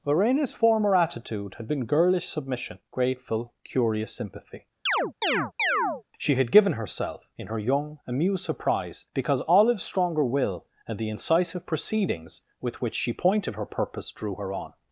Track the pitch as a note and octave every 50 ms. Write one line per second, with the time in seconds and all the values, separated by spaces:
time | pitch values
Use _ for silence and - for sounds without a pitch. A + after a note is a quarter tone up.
0 | _ D3 D3 E3 G3+ A#3+ C4 C#4+ D4+ - - - - A3+ A3+ A3 G#3+ G#3 G3 F3+
1 | E3+ E3 - - - - A#2 G2+ G2+ G2 - - A2+ A2+ D3+ C#3+ B2 A2 C#3+ D3+
2 | F3 F3+ F#3 F3 - - - D#3+ C3+ C3+ B2+ A#2 - - G#2 - _ _ - B2+
3 | B2+ B2+ B2+ B2+ - - A2+ A2+ A#2 - _ _ _ - - C3 A#2+ A2+ G#2+ G#2+
4 | G#2+ G#2+ - - A2+ G2 - G2 - _ - - _ _ _ _ _ - E5 B4+
5 | - F4 - _ G#4+ F4+ - G4+ C4+ G#3+ _ - G5 F5 C#5+ - A5+ G5 D5+ B4
6 | - _ _ _ - - C3+ A#2+ C3 A#2 D3+ G#3 G3 F#3+ C#3 A2 A2 - - -
7 | A2 E2+ D#2+ - _ _ _ - G#2+ - A2+ A2 G#2 A#2 C3+ C#3+ D3+ D3+ D3+ D3
8 | _ - B2 C3+ E3 F#3+ G3 F3+ - - D3+ - - C#3 A#2+ G2 F2+ F2 E2 -
9 | - _ _ - - - C#3 B2+ - - F3 G3 G#3+ A#3 A#3+ F#3+ - - - F#3+
10 | F3+ F3 E3 D3+ C#3+ A#2+ B2 C#3+ C3 G#2+ F#2 E2+ _ _ _ _ _ - A2 G2+
11 | A2 G#2+ G#2+ G2+ - - E3 F3 F#3 - - F3+ - - D#3+ D3 - - G#3+ A3
12 | G3+ C#3+ F#2+ D#2+ D#2+ E2 - - _ _ _ _ - B2 - - B2+ A#2 - -
13 | - A#2+ A2 - - F3+ G#3 G#3+ - - G#2 G#2+ G#2 - - - G#2 - - G#2
14 | - - - - A2 G#2 F#2+ G2 G2+ F#2+ F#2+ F#2+ E2 D#2 - _ _ _